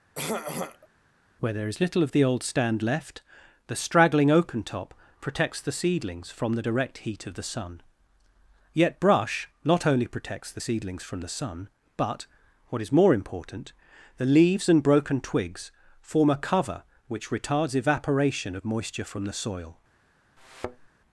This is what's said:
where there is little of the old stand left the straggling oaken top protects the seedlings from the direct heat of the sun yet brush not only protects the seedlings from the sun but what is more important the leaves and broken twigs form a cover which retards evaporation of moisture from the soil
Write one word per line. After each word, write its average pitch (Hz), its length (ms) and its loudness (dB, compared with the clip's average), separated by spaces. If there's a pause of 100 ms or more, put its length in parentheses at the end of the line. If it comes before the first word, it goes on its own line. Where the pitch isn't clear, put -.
(1400)
where 113 140 -2
there 107 140 -4
is 107 120 -6
little 175 240 2
of 135 80 -2
the 143 120 4
old 127 200 2
stand 113 380 0
left 131 400 -4 (460)
the 117 80 -6
straggling 151 540 4
oaken 151 320 2
top 98 320 -10 (260)
protects - 400 -4
the 143 120 -6
seedlings 113 580 -4
from 113 240 -4
the 113 80 -2
direct 117 400 -2
heat 107 260 -10
of 95 100 -10
the 101 80 -10
sun 87 380 -10 (920)
yet 160 260 2
brush - 500 2 (140)
not 170 240 2
only 123 200 2
protects - 440 -10
the 104 100 -12
seedlings 101 440 -6
from - 180 -10
the 82 80 -10
sun 98 400 -8 (280)
but - 300 -4 (420)
what 117 120 -6
is 104 100 -6
more 165 240 6
important 95 580 -8 (440)
the 127 80 -2
leaves 170 440 4
and 160 140 6
broken 143 380 4
twigs 95 500 -6 (300)
form 156 280 4
a 147 80 4
cover 156 460 -2 (240)
which 107 220 -8
retards 143 460 -2
evaporation 135 840 0
of 92 100 -10
moisture 110 400 -4
from 101 200 -8
the 101 80 -6
soil 87 460 -8 (1300)